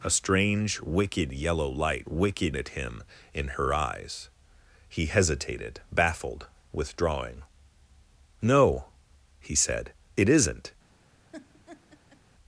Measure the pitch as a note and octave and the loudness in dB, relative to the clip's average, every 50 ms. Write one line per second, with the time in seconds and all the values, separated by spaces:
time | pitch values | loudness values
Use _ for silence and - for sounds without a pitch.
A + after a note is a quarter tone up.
0 | - F#2+ - - - - F#2+ F#2+ G2+ G#2 G#2 G#2 G#2+ G2+ - - - D#2 D#2 F#2+ | 0 0 0 0 2 4 4 4 4 2 2 0 0 -2 -4 -4 -4 0 2 2
1 | G#2 G2+ - G2+ E2 C2+ C2 C2+ D2 E2+ E2+ D#2+ D2 C#2 C2 C#2+ D#2 D#2 D2 C2 | 2 2 0 -2 -2 -2 -4 -4 -2 0 0 0 0 -2 -2 0 0 0 0 -2
2 | - - D2+ D#2 F#2+ G2+ G2 - F#2+ D#2+ C2+ C#2 B1 - - D2 C2 A#1 A#1 G#1+ | -6 -6 0 0 0 0 0 -2 -2 -2 -2 -4 -8 -8 -8 -8 -8 -8 -10 -12
3 | G1+ - - - - - - D2 C#2+ C2 - - C2+ C2+ C#2+ D#2 D2 A#1 G1+ G1+ | -16 -18 -20 -20 -20 -10 -6 -6 -6 -4 -4 -4 -2 0 0 0 -2 -2 -4 -8
4 | G1+ - - - - - _ _ _ _ - - _ _ - _ - - - - | -12 -12 -14 -14 -14 -18 _ _ _ _ -20 -20 _ _ -20 _ -20 -10 -4 -4
5 | D#2 D2+ - F#2+ F#2 E2 D2 C#2 - - A#1+ - - A1+ - - - - - - | -2 2 4 4 4 4 2 -2 -4 -8 -8 -10 -10 -12 -14 -16 -16 -4 0 2
6 | E2+ E2 E2+ - - B1 - D2+ - - _ - _ _ - D#2 C#2+ - - - | 2 2 0 -4 -8 -10 -10 -10 -14 -18 _ -20 _ _ -6 -4 -4 -4 -2 -2
7 | E2+ E2 D#2 C2+ B1 A#1 A#1+ C2 C#2 _ _ _ - _ _ _ _ _ _ - | -2 -2 0 -4 -6 -10 -12 -16 -20 _ _ _ -20 _ _ _ _ _ _ -20
8 | _ _ _ _ - _ _ _ - A2+ C3+ C#3+ C3 F2+ C2+ C2 - - _ - | _ _ _ _ -20 _ _ _ 2 4 6 8 6 6 4 0 -6 -12 _ -20
9 | _ _ - _ _ _ _ _ - - D2 - - - A#1+ A1 - - - _ | _ _ -20 _ _ _ _ _ -10 -2 0 0 0 0 -2 -4 -6 -10 -16 _
10 | _ _ - - E3+ - D#3 D#3+ A2 C#2+ A#1+ - - - - _ _ _ _ _ | _ _ 2 4 6 6 8 6 6 4 0 -6 -14 -20 -20 _ _ _ _ _
11 | _ _ _ _ _ _ - D#4 C4 _ _ - _ - E4 _ _ _ D#4 _ | _ _ _ _ _ _ -18 -18 -18 _ _ -20 _ -20 -20 _ _ _ -20 _
12 | _ _ C#4+ _ _ _ _ _ _ | _ _ -20 _ _ _ _ _ _